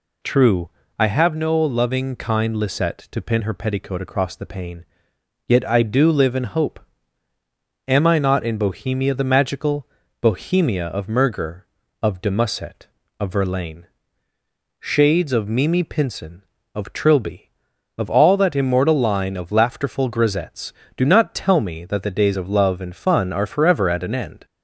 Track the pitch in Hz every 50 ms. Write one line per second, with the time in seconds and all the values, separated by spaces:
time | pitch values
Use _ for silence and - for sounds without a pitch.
0 | _ _ _ _ _ - - 139 131 117 98 90 85 - _ _ _ _ _ -
1 | 110 107 98 139 165 175 156 156 160 160 160 160 160 147 120 117 120 120 127 131
2 | 131 135 131 - - - 113 110 110 113 110 107 107 101 - - 92 85 - -
3 | - _ - 113 - - 117 113 101 107 104 _ - 110 101 95 - - 95 90
4 | 92 - - 95 95 90 - _ 101 - - 95 90 87 87 85 80 _ _ _
5 | _ _ _ _ _ _ _ _ _ - 117 127 - - 117 120 117 107 104 135
6 | 151 165 160 143 135 127 120 131 127 104 - 160 156 - _ - - _ _ _
7 | _ _ _ _ _ _ _ _ _ _ _ _ _ _ _ _ _ - 131 139
8 | 160 165 165 156 143 135 135 135 - 117 113 104 107 98 - - - 131 131 131
9 | 135 139 139 123 135 131 131 135 139 - 147 - - 147 147 147 - _ _ _
10 | _ _ _ _ - 113 95 - - - 180 185 175 131 101 90 85 82 80 101
11 | 98 92 110 123 135 127 98 - 82 80 85 92 _ _ _ _ _ _ _ _
12 | - 107 95 90 - 101 95 107 117 117 - - - 78 - _ - _ _ _
13 | _ _ _ _ 104 95 95 101 98 92 92 92 87 82 78 85 85 _ _ _
14 | _ _ _ _ _ _ _ _ _ _ _ _ _ _ _ _ - - - -
15 | 147 147 160 175 175 143 131 113 104 104 113 123 143 156 170 180 170 _ - 156
16 | 143 127 - - - 80 85 92 _ _ _ _ _ _ _ 104 98 - _ -
17 | - 156 156 135 101 87 80 - _ _ _ _ _ _ _ _ _ _ _ -
18 | 107 - 85 127 147 175 196 190 196 180 - 139 135 131 127 127 139 156 156 143
19 | 120 110 101 98 95 98 95 92 87 85 104 107 113 123 - - - 123 - -
20 | 131 123 117 120 117 107 95 92 80 - _ - - - _ _ - _ _ -
21 | 131 139 175 220 208 - _ - - 190 190 160 110 90 80 80 87 - 107 101
22 | - 104 95 107 104 101 98 95 87 92 101 101 98 95 92 87 92 90 85 -
23 | - 185 175 123 95 92 85 92 104 - - 143 151 175 175 117 98 87 87 87
24 | 87 92 120 131 104 78 - - - _ _ _